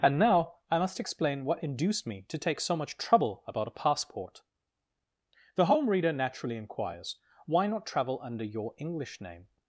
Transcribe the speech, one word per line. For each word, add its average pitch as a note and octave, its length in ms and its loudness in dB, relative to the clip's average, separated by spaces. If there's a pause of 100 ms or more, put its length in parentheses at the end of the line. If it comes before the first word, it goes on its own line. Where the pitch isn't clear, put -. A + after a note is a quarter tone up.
And C#3 160 4
now F#3 380 4 (160)
I E3 80 2
must F3+ 200 -2
explain C#3 460 -2
what C#3+ 180 0
induced D3+ 440 0
me G2 200 -6
to D#3 120 -6
take D#3 200 -2
so - 160 -2
much D3 220 -6
trouble C3+ 500 2
about A2 200 -2
a - 40 -8
passport. - 720 -2 (1120)
The F3+ 100 6
home D4 220 4
reader F#3 240 2
naturally C3 460 -4
inquires, F#2+ 640 -8 (260)
Why F3 200 2
not G#3 200 -4
travel C3 360 -2
under A#2+ 220 -6
your G#2+ 340 -6
English D#3 420 -8
name? F2+ 280 -14 (200)